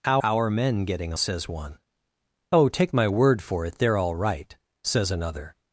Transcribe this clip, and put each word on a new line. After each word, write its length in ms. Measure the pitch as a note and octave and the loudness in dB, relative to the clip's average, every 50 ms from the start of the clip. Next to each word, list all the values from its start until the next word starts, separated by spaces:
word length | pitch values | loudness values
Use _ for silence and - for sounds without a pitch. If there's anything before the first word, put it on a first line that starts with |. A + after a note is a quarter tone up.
| - | 0
"'How 200 | C3+ C3+ C3+ G#2+ | 2 2 4 4
our 260 | G#2+ A2 A2+ A2+ A2 | 4 2 2 2 0
men 340 | G#2+ A2+ B2 C3+ A#2 G2+ G2 | 0 0 0 0 0 0 -2
getting?' 300 | F2+ F#2 E2+ F2 E2 E2 | -2 -2 -4 -4 -6 -4
says 340 | D#2+ - - F#2 F2 - - | -4 -4 -4 -4 -6 -6 -8
one. 300 | E2+ D#2+ D2+ D2+ D2 _ _ _ _ _ _ _ _ _ _ _ _ _ _ _ | -8 -8 -10 -10 -14 _ _ _ _ _ _ _ _ _ _ _ _ _ _ _
"'Oh, 160 | - E3 D3 C3 | 4 4 4 4
take 240 | - - F#3 F3 | 2 0 0 2
my 160 | - B2+ A2+ G#2 | 2 0 2 2
word 320 | G2 A2 C3 C#3 B2+ G#2+ | 2 4 4 4 4 2
for 240 | - - G2 E2+ E2 | -2 -6 -6 -4 -4
it 120 | E2+ - - | -6 -2 0
they're 200 | B2 A#2 G#2+ G2+ | 0 2 2 2
all 180 | F2+ F2 E2 | 0 -2 -2
right,' 400 | E2+ G2+ G#2+ F#2 - - _ - _ _ _ _ _ | -2 -2 -2 -2 -4 -10 _ -20 _ _ _ _ _
says 300 | - - - A#2+ G2+ F2 | -8 -2 -2 -2 0 0
another. 420 | F#2 E2+ E2 E2 D2+ D2+ D2+ D#2+ _ _ _ _ | -2 -4 -4 -6 -6 -10 -14 -14 _ _ _ _